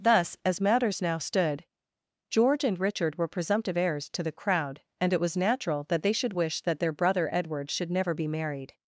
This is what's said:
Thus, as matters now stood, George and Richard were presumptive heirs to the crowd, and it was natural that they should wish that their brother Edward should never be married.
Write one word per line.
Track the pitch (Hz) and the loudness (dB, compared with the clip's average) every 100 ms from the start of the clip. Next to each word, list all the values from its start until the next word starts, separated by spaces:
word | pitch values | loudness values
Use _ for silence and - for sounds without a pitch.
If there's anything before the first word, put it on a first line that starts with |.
Thus, | 214 220 175 - | 6 4 2 -2
as | 185 175 | -2 2
matters | 196 240 233 - | 2 4 2 0
now | 175 165 | -2 -2
stood, | - 196 165 147 - _ _ _ _ _ _ | 0 0 2 -2 -10 _ _ _ _ _ _
George | 220 240 285 | 4 4 4
and | 254 180 | 0 0
Richard | 190 - 160 160 | -2 0 -2 0
were | 170 | -4
presumptive | - 165 208 208 175 | -4 -2 -2 0 0
heirs | 180 147 - | 0 -2 -6
to | - | -6
the | 160 | -6
crowd, | - - 180 143 139 _ _ | -4 -2 0 -2 -10 _ _
and | 180 | 0
it | 180 | 2
was | 170 180 | 0 0
natural | 185 262 180 147 147 | 0 0 -2 -4 -2
that | 165 | 0
they | 196 | 0
should | 220 240 | 0 -2
wish | 180 160 - | -2 -2 -2
that | - 156 | -4 -2
their | 170 | -2
brother | 151 180 190 117 | 2 0 2 0
Edward | 180 165 147 143 | -2 -2 -6 -6
should | - 170 | -6 -2
never | 180 185 | 0 0
be | 160 156 | -2 -2
married. | 156 156 139 135 _ _ | -2 -4 -6 -10 _ _